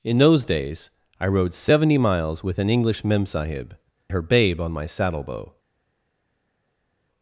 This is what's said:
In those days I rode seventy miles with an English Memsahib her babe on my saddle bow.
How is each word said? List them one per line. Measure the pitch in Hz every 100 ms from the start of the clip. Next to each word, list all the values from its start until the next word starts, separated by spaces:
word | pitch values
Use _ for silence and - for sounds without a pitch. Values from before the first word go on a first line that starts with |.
In | 110 120
those | 147 160
days | 113 80 69 80 - _ _ _
I | 92
rode | 95 92
seventy | - - 151 156 143
miles | 117 90 80 80
with | 92 87
an | 101
English | 120 113 104
Memsahib | 104 104 98 82 78 71 62 - _ _ _
her | 98
babe | 82 120 101 85
on | 82
my | 78 78
saddle | - 95 78
bow. | 65 58 50 _ _ _ _ _ _ _ _ _ _ _ _ _ _ _ _ _